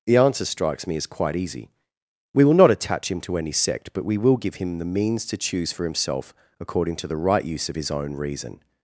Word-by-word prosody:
The 120 - +5
answer 130 +1 +4
strikes - - -3
me 80 - -3
as 75 - -3
quite - - -4
easy. 90 -1 -6 0.6
We 140 - +7
will 145 +2 +7
not 185 +2 +10
attach - - -2
him - - -4
to 90 - -4
any 80 -2 -5
sect, - - 0
but - - -5
we 105 0 0
will 130 +5 +5
give 100 -5 -6
him 90 -3 -6
the 85 - -6
means 105 +5 -1
to 105 - -4
choose 90 -3 -2
for 90 - -7
himself 75 -5 -2 0.3
according 85 -1 -3
to - - -6
the 80 - -5
right 95 +6 +2
use 80 -4 -4
of - - -7
his 80 -3 -3
own 70 0 -5
reason. 70 0 -7
90 Hz, 240 wpm, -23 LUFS, 80-105 Hz, 0.6 s, not